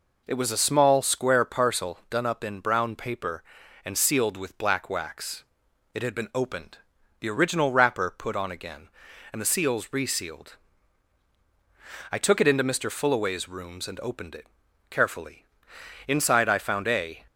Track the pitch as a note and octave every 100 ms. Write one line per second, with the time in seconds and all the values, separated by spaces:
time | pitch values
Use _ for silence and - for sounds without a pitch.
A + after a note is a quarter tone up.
0 | _ _ - B2+ B2 A2 - C#3+ C#3 C3+
1 | - - B2+ B2+ A2+ - B2 - F2+ E2+
2 | _ A#2+ A#2+ A#2 G#2+ G2 G#2+ A2+ A#2 G#2+
3 | B2 A#2+ F2+ E2 - - - - - G2
4 | - C#3 A2 F#2 F#2 - G#2 F#2 - F2+
5 | D#2 - - - _ _ _ _ _ A2
6 | A#2+ A2 G#2+ C3 B2 F2 - - _ _
7 | _ _ A2+ G#2+ E3+ E3+ C#3+ B2+ B2 -
8 | F2+ - A2+ G2+ F#2+ F2 F2 D2 - -
9 | - - - A2 G#2 - D3 A#2 - C3+
10 | B2+ - F2 D2+ - - _ _ _ _
11 | _ _ _ _ _ _ _ _ - -
12 | - G#2+ - G3+ D3 C#3 C3 B2 A2+ -
13 | D3 B2+ G2+ F#2 F2+ F2+ F2 F2+ G#2 F#2+
14 | A#2+ - E2+ D2+ - _ _ _ _ -
15 | A#2 - D2+ D#2 _ _ _ - - -
16 | - C#3+ - A#2+ A2 G2+ - G2+ G2 A2+
17 | E2 E2 _